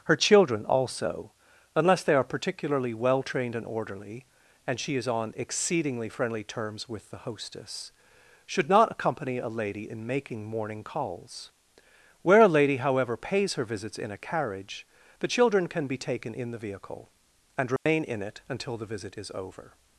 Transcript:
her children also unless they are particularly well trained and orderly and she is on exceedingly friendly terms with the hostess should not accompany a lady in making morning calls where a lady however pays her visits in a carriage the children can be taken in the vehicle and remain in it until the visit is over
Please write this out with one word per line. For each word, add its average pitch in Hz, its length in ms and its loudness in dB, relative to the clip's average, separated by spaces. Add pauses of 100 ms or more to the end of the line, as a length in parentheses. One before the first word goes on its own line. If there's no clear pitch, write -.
her 160 100 6
children 151 500 6
also 107 640 0 (440)
unless 170 280 4
they 165 120 4
are 131 80 6
particularly 139 720 -2
well 127 300 2
trained 123 320 -4
and 110 100 -6
orderly 107 600 -8 (380)
and 131 140 -4
she 151 160 -4
is 123 120 -2
on 113 280 -2
exceedingly 131 760 -2
friendly 113 340 -2
terms 107 460 -8
with 107 220 -10
the 101 80 -14
hostess - 720 -12 (560)
should 160 220 -2
not 208 220 6
accompany 131 460 -2
a 120 100 -4
lady 107 420 -4
in 113 180 -8
making 123 380 -4
morning 107 380 -6
calls - 680 -8 (720)
where 196 200 8
a 220 60 12
lady 143 300 6
however 127 400 0
pays 196 380 -2
her 135 100 -2
visits 107 320 -6
in 120 140 -6
a 98 60 -8
carriage 104 680 -6 (340)
the 180 80 -2
children 202 420 4
can 160 200 -2
be 127 100 -4
taken 120 360 -4
in 120 180 -6
the 120 60 -8
vehicle 101 520 -10 (480)
and 131 140 -2
remain 156 340 2
in 113 160 -6
it 101 260 -10
until 123 300 -6
the 110 80 -8
visit 101 320 -10
is 101 180 -12
over - 380 -12 (240)